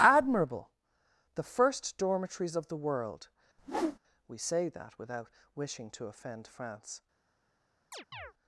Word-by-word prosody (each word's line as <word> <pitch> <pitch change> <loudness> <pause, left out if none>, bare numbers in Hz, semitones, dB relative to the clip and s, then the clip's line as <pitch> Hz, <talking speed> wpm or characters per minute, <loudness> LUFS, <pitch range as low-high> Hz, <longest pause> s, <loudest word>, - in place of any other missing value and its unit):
Admirable! 260 - +8 0.6
The - - -2
first 265 +2 +4
dormitories 185 -2 0
of 165 -2 -1
the 165 - -4
world. 140 -8 -3 1.0
We 120 - -12
say 170 +8 +2
that 155 - -13
without 115 0 -8 0.2
wishing 140 -6 -6
to - - -9
offend 110 +1 -11
France. 115 -4 -10
150 Hz, 105 wpm, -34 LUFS, 115-185 Hz, 1.0 s, Admirable